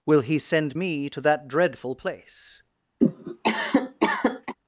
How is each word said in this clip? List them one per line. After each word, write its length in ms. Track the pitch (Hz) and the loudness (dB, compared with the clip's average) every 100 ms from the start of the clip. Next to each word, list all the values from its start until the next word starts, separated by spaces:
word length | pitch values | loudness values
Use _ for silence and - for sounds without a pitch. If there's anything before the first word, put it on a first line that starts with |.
will 160 | - 151 | 6 4
He 180 | 120 156 | 4 0
send 360 | - 160 151 | 2 0 0
me 360 | 156 185 151 143 | -4 -4 -4 -6
to 160 | - | -2
that 260 | 147 151 143 | 0 0 0
dreadful 480 | 139 175 127 123 | 0 0 0 -10
place?" 680 | 127 190 120 - - - - _ _ _ _ - - - - - - - 254 262 - 202 - 233 254 - - | -6 -8 -8 -10 -8 -8 -10 _ _ _ _ 0 0 -16 -4 -2 0 0 0 0 -2 0 2 -2 -2 -12 -14